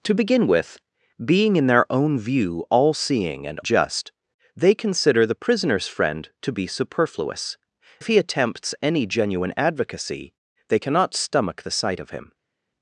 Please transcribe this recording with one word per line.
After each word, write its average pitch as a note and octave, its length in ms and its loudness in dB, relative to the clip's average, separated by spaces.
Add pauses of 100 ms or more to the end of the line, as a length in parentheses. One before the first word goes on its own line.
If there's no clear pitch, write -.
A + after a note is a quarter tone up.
To G#3 100 2
begin A3+ 320 2
with, E2+ 320 0 (440)
being F#3+ 320 4
in C#3 120 4
their A#2+ 240 4
own C#3+ 260 2
view G#2 540 -2
all C#3 220 4
seeing E2 520 -2
and D2+ 140 -8
just, - 520 0 (420)
they F#3+ 200 4
consider D3+ 500 2
the A2 100 0
Prisoner's F3 540 0
Friend D#2 400 -2 (140)
to C3+ 100 -4
be G2 140 -4
superfluous: - 880 -6 (420)
if - 100 -12
he A3 100 4
attempts C#3 640 -2
any D3 240 0
genuine F#2 520 -2
advocacy B2 760 -4 (380)
they A2 100 2
cannot D3+ 380 -2
stomach - 480 -2
the - 100 -8
sight F#2+ 260 -4
of D2+ 120 -14
him. - 200 -14 (500)